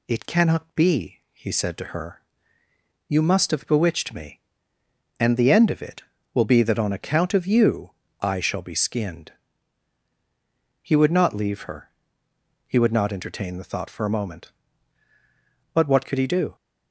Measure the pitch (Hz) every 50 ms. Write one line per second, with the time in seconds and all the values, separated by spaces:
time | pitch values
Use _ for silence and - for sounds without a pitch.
0 | _ - 120 107 - - - 175 170 165 165 160 - _ _ - 160 185 170 113
1 | 82 - _ _ _ _ _ _ - 104 92 - - 87 82 - 82 - - 87
2 | 80 85 - _ _ _ _ _ _ _ _ _ _ _ _ _ _ _ _ _
3 | _ _ 147 151 156 170 185 190 - - 160 139 - - 156 151 165 170 - -
4 | - - 113 85 78 73 - _ _ _ _ _ _ _ _ _ _ _ _ _
5 | _ _ _ _ 120 120 120 120 120 127 160 220 233 190 92 - - - - -
6 | _ _ _ _ _ _ _ 123 113 107 127 117 117 110 107 117 107 101 101 92
7 | - - 147 160 180 175 - 190 170 185 208 240 233 143 87 78 - - _ _
8 | _ _ _ _ - 101 95 92 - - - 95 87 90 82 - - - - 120
9 | 107 95 82 80 78 - _ _ _ _ _ _ _ _ _ _ _ _ _ _
10 | _ _ _ _ _ _ _ _ _ _ _ _ _ _ _ _ _ - 156 147
11 | 151 147 170 180 180 147 - 104 107 101 101 - - - 78 76 - _ _ _
12 | _ _ _ _ _ _ _ _ _ _ _ _ _ _ - 123 117 110 113 113
13 | 101 101 104 92 - 92 - - 101 90 90 90 87 - - 92 87 - - -
14 | 110 101 107 107 101 92 82 80 - _ _ _ _ _ _ _ _ _ _ _
15 | _ _ _ _ _ _ _ _ _ _ _ _ _ _ _ 165 160 143 135 131
16 | - - - 131 131 135 175 185 156 95 - _ _ _ _ _ _ _